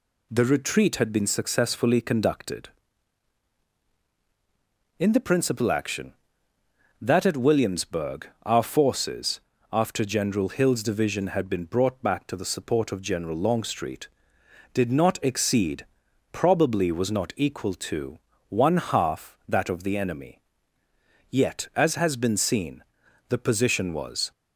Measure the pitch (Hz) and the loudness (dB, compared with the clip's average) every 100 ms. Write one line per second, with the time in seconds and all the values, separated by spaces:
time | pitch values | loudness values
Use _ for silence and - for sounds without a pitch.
0 | _ _ _ 113 123 143 - - 202 - | _ _ _ 0 4 2 2 2 2 2
1 | 113 107 101 - - - 120 - 120 120 | 0 0 0 -2 -2 0 0 2 2 2
2 | - 113 104 78 - 57 - _ _ _ | 2 2 2 -2 -10 -12 -12 _ _ _
3 | _ _ _ _ _ _ _ _ _ _ | _ _ _ _ _ _ _ _ _ _
4 | _ _ _ _ _ _ _ _ _ _ | _ _ _ _ _ _ _ _ _ _
5 | 190 240 - 180 - 135 113 76 - - | 2 2 4 2 2 0 2 2 -2 -10
6 | 65 _ _ _ _ _ _ _ _ _ | -10 _ _ _ _ _ _ _ _ _
7 | 110 165 190 147 127 151 110 87 - 82 | 2 2 2 2 4 4 2 0 -4 -6
8 | 71 69 - _ 101 117 110 147 139 - | -6 -8 -16 _ 2 2 4 4 4 2
9 | - 60 - - _ _ _ 107 110 - | -6 -6 -6 -8 _ _ _ -2 0 -2
10 | 101 104 101 98 95 - 135 120 113 104 | -2 0 0 0 -2 2 2 2 -2 0
11 | 110 101 98 98 92 92 85 120 127 127 | 0 0 -4 -4 -4 -6 -2 0 0 0
12 | 110 92 - 95 92 - - 117 104 98 | -4 -4 -6 -10 -8 -8 -2 -2 -2 -6
13 | 98 87 82 80 104 117 107 - 65 65 | -4 -4 -4 -2 0 -2 -4 -8 -10 -10
14 | - _ _ _ _ - - - 120 135 | -16 _ _ _ _ -20 -6 -2 0 4
15 | 180 - 139 - - 120 85 71 - _ | 2 2 -4 -2 0 2 0 -4 -14 _
16 | _ _ _ - 165 185 147 104 90 82 | _ _ _ 0 2 4 4 2 0 0
17 | 95 104 87 - 143 - 104 90 - 80 | -2 -2 -6 -4 -4 -2 -6 -6 -6 -6
18 | 67 71 _ _ _ 101 143 175 - 117 | -6 -14 _ _ _ 2 4 2 0 0
19 | 85 80 - _ - 107 92 87 95 101 | 0 -2 -12 _ -2 -2 0 -4 -4 -4
20 | 95 76 62 - _ _ _ _ _ _ | -4 -6 -12 -20 _ _ _ _ _ _
21 | _ _ _ 131 107 - - - 156 156 | _ _ _ 0 0 -2 -6 0 0 2
22 | 170 127 120 104 - 117 80 64 _ _ | -2 0 0 0 0 -2 -4 -10 _ _
23 | _ _ _ 123 - 110 120 - 92 78 | _ _ _ -2 0 2 2 0 -2 -4
24 | 64 60 - _ _ | -6 -6 -8 _ _